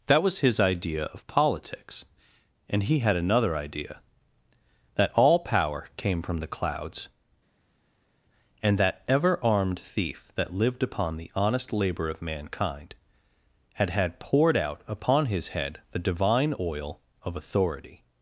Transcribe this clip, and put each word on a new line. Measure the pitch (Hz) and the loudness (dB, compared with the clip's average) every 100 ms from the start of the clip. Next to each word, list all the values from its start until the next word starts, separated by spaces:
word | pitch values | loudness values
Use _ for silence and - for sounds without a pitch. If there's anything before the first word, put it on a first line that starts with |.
| - | 4
That | 147 | 4
was | 185 - | 4 2
his | 131 113 | 2 4
idea | 95 90 87 78 | 2 2 -2 -4
of | 76 - - | -4 -8 -2
politics, | - 151 85 - - - - - _ _ _ _ _ - | 2 2 0 -6 -14 -10 -12 -12 _ _ _ _ _ -4
and | 104 | -2
he | 101 151 | 2 2
had | 113 | 2
another | 87 87 117 104 | 2 2 2 2
idea | 78 73 76 - - _ _ _ _ _ _ _ _ _ | -2 -6 -8 -10 -12 _ _ _ _ _ _ _ _ _
that | - 98 | 0 2
all | - 131 170 | 6 6 4
power | - 104 76 73 - - | 2 0 0 -4 -10 -6
came | 101 87 | -2 -2
from | 85 85 | -2 -4
the | 78 | -4
clouds, | - 82 82 80 - - _ _ _ _ _ _ _ _ _ _ _ _ _ _ _ | -4 -4 -4 -8 -10 -14 _ _ _ _ _ _ _ _ _ _ _ _ _ _ _
and | 104 98 | 0 4
that | 92 - - | 2 0 0
ever | 135 175 180 | 2 2 2
armed | 117 104 95 90 | 2 2 2 -2
thief | - - 82 - - | -4 -4 -4 -6 -10
that | - 87 | -4 -4
lived | 90 120 123 | 0 0 0
upon | 127 - 85 80 | -4 -2 -2 -2
the | 82 | -6
honest | 98 104 123 - | 0 0 0 -4
labor | 107 95 85 80 | -2 -2 -2 -4
of | 78 | -4
mankind | 82 78 76 - 92 71 73 - _ _ _ _ _ _ _ | -6 -8 -10 -4 -4 -4 -16 -20 _ _ _ _ _ _ _
had | - 98 | -4 -2
had | 92 90 - | 0 -2 -2
poured | - 139 160 | 0 2 4
out | 131 76 76 - | 2 -2 -6 -10
upon | 107 - 139 | -6 0 2
his | 139 95 - | 2 -2 -2
head | 85 71 78 _ | -4 -6 -8 _
the | 92 | -4
divine | 87 85 98 120 151 139 | -4 0 2 2 0 -2
oil | 87 73 73 76 _ _ | -4 -4 -8 -12 _ _
of | - 82 | -8 -8
authority. | - 101 90 69 69 - _ _ | -2 0 0 -2 -12 -20 _ _